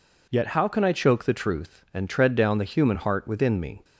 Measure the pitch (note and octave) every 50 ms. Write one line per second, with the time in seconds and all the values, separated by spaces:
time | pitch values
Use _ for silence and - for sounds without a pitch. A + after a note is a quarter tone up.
0 | _ _ _ _ _ _ - A#2+ - - - D#3 F3+ G#3 - A3 G3 F#3 E3+ -
1 | - D3 B2 A2+ - - A#2+ - - G#2+ F2 D2+ - - _ - _ _ - F#2+
2 | F#2+ F#2 - - C3 C3 B2 A2+ A2 G#2 G#2+ G#2 G2+ - - D#3+ D3+ B2 G2+ E2+
3 | - G#2 G2 G2 - - A2 G#2+ C3+ B2 A2 F#2 E2 C2 G#1+ - - _ _